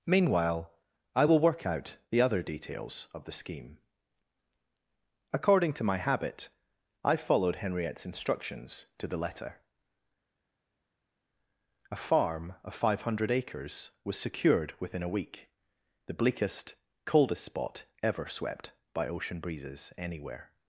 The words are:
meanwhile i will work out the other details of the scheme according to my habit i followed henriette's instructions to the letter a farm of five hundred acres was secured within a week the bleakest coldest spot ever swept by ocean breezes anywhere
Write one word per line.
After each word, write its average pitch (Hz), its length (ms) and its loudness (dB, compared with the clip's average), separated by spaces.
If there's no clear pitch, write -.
meanwhile 90 640 4
i 131 120 6
will 151 160 8
work 156 260 4
out 82 320 -4
the 120 100 4
other 110 200 4
details - 720 -8
of 76 100 -12
the - 80 -8
scheme 71 460 -6
according 175 400 6
to - 100 -2
my 95 140 2
habit - 520 -2
i 156 120 2
followed 95 400 2
henriette's 90 500 -4
instructions - 800 -4
to - 100 -6
the 82 100 -4
letter 82 420 -6
a 104 40 -6
farm 85 680 0
of 98 100 -12
five 107 300 2
hundred 107 260 0
acres 117 600 -4
was 202 140 -2
secured 101 600 2
within 90 220 -4
a 87 60 -2
week - 420 -6
the - 80 -8
bleakest - 640 0
coldest 131 400 4
spot - 400 -6
ever 104 240 0
swept - 460 -8
by 78 140 0
ocean 85 320 -6
breezes 71 580 -6
anywhere 78 540 -8